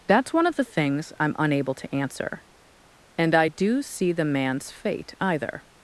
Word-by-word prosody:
That's 225 +10 +5
one 330 +1 +5
of 350 -3 +2
the 275 - +2
things 150 - -1
I'm 155 0 +1
unable 140 -3 +1
to - - -12
answer. 140 -1 -4 0.7
And 165 0 +3
I 160 -1 +7
do 195 - +1
see 185 -10 -1
the 170 -2 0
man's 135 -2 -1
fate, - - -6
either. - - -2
160 Hz, 175 wpm, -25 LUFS, 140-200 Hz, 0.7 s, I